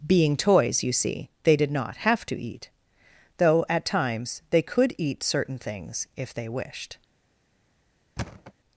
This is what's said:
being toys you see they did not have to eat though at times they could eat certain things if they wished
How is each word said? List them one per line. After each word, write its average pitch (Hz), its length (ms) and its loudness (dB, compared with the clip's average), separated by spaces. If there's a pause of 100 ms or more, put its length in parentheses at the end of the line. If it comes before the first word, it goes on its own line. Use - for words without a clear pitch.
being 156 300 4
toys 139 460 4
you 127 100 -2
see - 380 -4 (140)
they 156 120 6
did 143 160 0
not 139 260 -4
have 220 300 0
to 123 120 -6
eat - 300 -12 (680)
though 165 320 4
at 165 160 -2
times 123 640 -4
they 165 120 4
could 247 360 2
eat 147 260 -4
certain 135 360 -4
things 104 480 -10 (100)
if 127 160 -10
they 117 160 -8
wished - 480 -10 (1800)